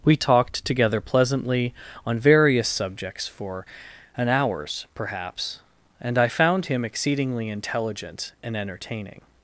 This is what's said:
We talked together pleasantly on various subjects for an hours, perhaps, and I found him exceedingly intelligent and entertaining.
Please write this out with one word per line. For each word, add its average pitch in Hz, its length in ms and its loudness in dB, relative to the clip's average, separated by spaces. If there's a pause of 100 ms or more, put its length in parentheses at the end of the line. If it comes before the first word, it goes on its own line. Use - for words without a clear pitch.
We 156 120 6
talked - 500 2
together 113 360 2
pleasantly 127 720 0 (320)
on 117 120 -2
various 139 500 6
subjects 95 600 -6
for 92 380 -10 (520)
an 123 100 0
hours, 120 680 -2
perhaps, 98 640 -8 (420)
and 120 160 -2
I 120 100 6
found 170 400 2
him 123 180 0
exceedingly 127 680 -2
intelligent 104 840 -6 (100)
and 113 140 -6
entertaining. 101 680 -8 (220)